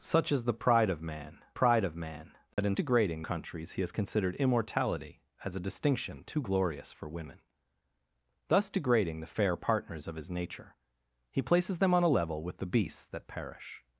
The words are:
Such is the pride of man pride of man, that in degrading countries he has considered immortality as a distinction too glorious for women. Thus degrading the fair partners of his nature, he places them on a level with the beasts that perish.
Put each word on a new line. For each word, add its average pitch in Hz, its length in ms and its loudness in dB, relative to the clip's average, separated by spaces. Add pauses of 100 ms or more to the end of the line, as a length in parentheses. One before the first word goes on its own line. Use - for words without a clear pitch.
Such - 280 2
is 127 140 2
the 113 160 0
pride 117 280 6
of 80 140 -2
man 78 400 -8 (140)
pride 120 280 4
of 82 140 -2
man, 78 380 -8 (140)
that 101 160 0
in 98 80 2
degrading 110 480 2
countries 80 500 -6
he - 100 -2
has 87 140 -2
considered 95 400 0
immortality 117 880 0 (200)
as 92 140 -4
a 90 100 -4
distinction 98 560 0
too - 200 -4
glorious 95 520 0
for - 160 -12
women. 76 340 -10 (1040)
Thus 196 240 2
degrading 110 480 2
the 80 120 -10
fair 92 240 2
partners 95 520 -2
of 80 80 -8
his 80 160 -8
nature, - 440 -6 (540)
he 131 140 -2
places 175 340 0
them 185 160 4
on 180 80 4
a 170 60 4
level 82 340 2
with 87 160 -6
the 92 140 -4
beasts - 340 0
that - 220 -12
perish. - 580 -12 (140)